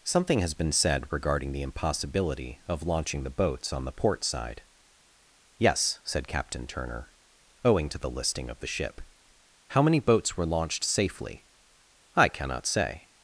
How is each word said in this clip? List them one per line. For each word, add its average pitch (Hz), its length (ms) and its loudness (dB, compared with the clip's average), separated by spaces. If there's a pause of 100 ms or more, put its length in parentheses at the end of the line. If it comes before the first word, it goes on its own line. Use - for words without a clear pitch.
"Something 175 360 4
has 87 140 2
been 80 180 0
said 69 400 2
regarding 71 400 0
the 69 100 -4
impossibility 71 1040 -2
of 80 160 -4
launching 80 400 0
the 67 60 -4
boats 73 420 0
on 67 140 -4
the 65 60 -4
port - 320 0
side?" - 400 -6 (960)
"Yes," - 460 2
said 67 240 -4
Captain 65 380 -6
Turner, 60 480 -10 (500)
"owing 87 260 4
to - 80 -8
the 67 120 -4
listing 62 400 -4
of 57 100 -10
the - 80 -8
ship." - 340 -6 (680)
"How 135 100 4
many 160 180 6
boats - 380 4
were 85 80 0
launched 82 380 0
safely?" - 600 -2 (680)
"I 151 140 8
cannot 65 360 -6
say." - 440 -2 (140)